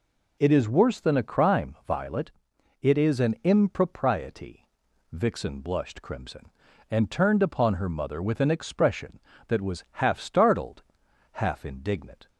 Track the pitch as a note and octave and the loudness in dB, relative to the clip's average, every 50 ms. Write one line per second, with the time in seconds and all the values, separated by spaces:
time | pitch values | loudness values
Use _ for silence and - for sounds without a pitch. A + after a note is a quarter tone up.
0 | _ _ _ _ _ _ _ _ C#3+ C#3+ D3+ D3 A#2+ G#2+ A#2 D#3+ A3 B3+ G#3+ - | _ _ _ _ _ _ _ _ 4 4 4 4 4 4 4 4 4 4 2 0
1 | _ D#3+ C#3+ C3 A2 - - - D3+ F#3 G3 B2+ D#2+ C2+ C2+ - _ - D#2 C#2 | _ 0 0 0 -2 0 0 2 2 4 2 0 -2 -6 -12 -18 _ -6 -6 -4
2 | C2+ C2+ D2+ A#2+ E3 - _ _ _ _ _ _ _ _ _ _ - C3+ C#3+ D3 | -4 -6 -6 -6 -6 -8 _ _ _ _ _ _ _ _ _ _ 0 2 2 4
3 | D3+ D#3 C#3+ A#2+ B2 A2+ A2 _ - E3+ G3+ G#3 G#3 G3 _ - F#3 F3 _ - | 2 2 2 2 0 0 0 _ 2 4 4 4 4 2 _ 0 -2 -2 _ -2
4 | - C3 A2 E2 C2+ D#2+ _ - - A#1+ - _ _ _ _ _ _ _ _ _ | 0 0 0 0 -4 -10 _ -14 -16 -16 -16 _ _ _ _ _ _ _ _ _
5 | _ _ - E2+ A#2 A#2 - - - E2+ C#2 C#2 C#2+ E2+ F2+ E2 - - - - | _ _ -6 -2 -2 -2 -2 -4 -8 -8 -8 -8 -6 -4 -4 -4 -4 -6 -14 -18
6 | - - D2 C2 C2 - - - - - _ _ _ _ _ _ _ _ G#2+ A2+ | -12 -12 -12 -12 -12 -16 -18 -18 -20 -20 _ _ _ _ _ _ _ _ 0 0
7 | A2 - - - F#3 G#3 G#3+ G3+ G3 - - - A#2+ A2+ G2 E2+ G2 F#2 E2 D2+ | 0 0 0 0 2 2 4 2 2 0 2 0 0 0 2 0 -4 -4 -4 -4
8 | D2 C#2 D2 D#2 F2+ G#2+ A2+ - C3+ C#3+ E3 E3 - - - - E3 C3+ G2+ - | -6 -6 -6 -4 -4 -4 -2 0 0 0 0 -2 -6 -16 -2 2 2 2 2 -2
9 | - - - - _ _ - - - - A#2 G#2+ G2 G2 F2+ - - _ _ - | -14 -16 -18 -20 _ _ -20 -20 -6 -4 -2 -2 -2 -4 -6 -8 -12 _ _ -2
10 | C3 A#2+ - - - - - F3+ G#3+ A#3 F3 F#2+ C2+ A#1+ - - _ _ _ _ | 0 0 0 -2 -8 -2 2 2 4 4 2 0 -4 -10 -14 -20 _ _ _ _
11 | _ _ _ _ _ _ _ - - F2+ D#2+ - - D2 C2+ C2+ D2 G2+ G2+ D#2 | _ _ _ _ _ _ _ -4 -4 -4 -4 -4 -10 -12 -12 -8 -4 -4 -4 -4
12 | - - - _ - _ _ | -6 -16 -20 _ -20 _ _